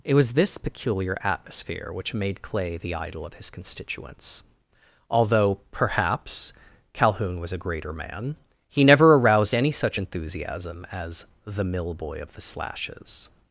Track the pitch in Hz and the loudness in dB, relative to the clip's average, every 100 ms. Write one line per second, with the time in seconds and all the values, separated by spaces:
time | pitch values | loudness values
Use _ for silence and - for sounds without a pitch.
0 | - 143 123 123 196 - 117 - 127 95 | 4 4 4 4 2 0 -4 -6 -4 -2
1 | 92 92 101 92 - - - 85 - 92 | -2 -2 -4 -4 -4 -6 -6 -10 -8 -8
2 | - 110 98 95 - 104 90 85 87 82 | -6 -4 -4 -6 -6 -4 -4 -6 -6 -6
3 | 82 80 80 - - - 90 - - - | -8 -10 -12 -10 -10 -6 -8 -8 -10 -12
4 | - - - - _ _ _ _ _ _ | -12 -8 -6 -6 _ _ _ _ _ _
5 | _ 117 110 113 101 98 _ - 120 - | _ 2 4 4 4 0 _ -4 -2 0
6 | 87 110 - - - - - _ _ - | -2 -4 -4 -4 -4 -8 -20 _ _ 2
7 | 113 98 98 87 85 90 90 80 76 80 | 2 2 -4 -4 -6 -6 -4 -6 -6 -10
8 | 76 82 127 151 _ _ _ - 139 143 | -10 -8 -8 -8 _ _ _ 6 8 10
9 | 160 147 120 107 104 117 143 - 110 - | 10 8 8 6 4 2 2 0 -2 -2
10 | 95 87 78 80 76 85 87 85 90 92 | -6 -6 -6 -8 -8 -8 -8 -12 -12 -10
11 | 85 82 - _ - 98 95 90 85 82 | -6 -6 -8 _ -10 -4 -2 -2 -4 -6
12 | 76 76 76 - - - - - - - | -8 -10 -12 -4 -2 -2 -6 -8 -10 -12
13 | - - - _ _ | -10 -8 -8 _ _